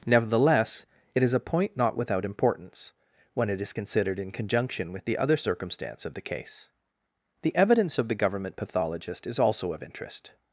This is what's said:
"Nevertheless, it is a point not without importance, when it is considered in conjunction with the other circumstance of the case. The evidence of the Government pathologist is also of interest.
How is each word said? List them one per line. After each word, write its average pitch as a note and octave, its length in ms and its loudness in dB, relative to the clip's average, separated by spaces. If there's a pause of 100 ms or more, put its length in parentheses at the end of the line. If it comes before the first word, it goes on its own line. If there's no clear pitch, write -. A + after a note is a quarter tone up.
"Nevertheless, A#2 800 4 (280)
it B2+ 100 4
is B2 100 4
a B2+ 60 2
point - 380 -2
not A#2+ 180 2
without G2+ 300 0
importance, G2+ 680 -2 (400)
when A#2 160 0
it G2 120 -2
is G2 120 -6
considered G2 480 -2
in F#2+ 120 -8
conjunction A2+ 640 -2
with F#2+ 120 -10
the A2+ 120 0
other C#3+ 200 2
circumstance - 680 -6
of D2+ 80 -6
the F#2+ 80 -10
case. - 480 -10 (720)
The - 140 -2
evidence G3+ 440 4
of A2+ 100 -2
the A2+ 60 0
Government G2 420 -2
pathologist F2 720 -4
is A#2+ 120 -4
also G#2+ 340 2
of D#2 100 -10
interest. - 480 -14 (220)